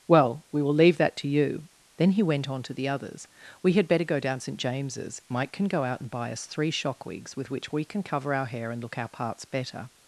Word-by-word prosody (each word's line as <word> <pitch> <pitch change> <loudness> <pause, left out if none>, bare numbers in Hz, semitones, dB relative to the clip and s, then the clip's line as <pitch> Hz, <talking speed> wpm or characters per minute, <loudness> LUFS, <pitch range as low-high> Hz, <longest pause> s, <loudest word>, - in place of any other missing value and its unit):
"Well, 150 -4 +6
we 150 0 +1
will 145 +1 +3
leave 165 +2 +8
that - - +3
to - - -4
you." 145 +2 +1 0.3
Then 175 +3 +6
he 220 +3 +4
went 145 -6 +1
on 135 -1 -5
to - - -8
the 135 +1 -3
others: 140 -1 -6 0.3
"We 185 0 +5
had 210 +1 +5
better 170 -1 +4
go 155 - 0
down 130 -1 -2
Saint 125 - -8
James's. 135 0 -4
Mike 130 +2 -2
can 200 0 -1
go 180 -7 +1
out 125 -1 -2
and 130 - -11
buy 120 -1 -5
us 110 - -6
three 155 0 -1
shock 140 -3 -2
wigs, - - -11
with 135 -1 -7
which 135 +2 -6
we 150 +1 -1
can 200 +5 -5
cover 145 -6 -3
our 135 0 0
hair 115 -2 -6
and 120 +1 -7
look 120 +1 -8
our 115 -1 -4
parts 115 -1 -7
better. 130 -3 -6
140 Hz, 255 wpm, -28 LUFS, 125-155 Hz, 0.3 s, leave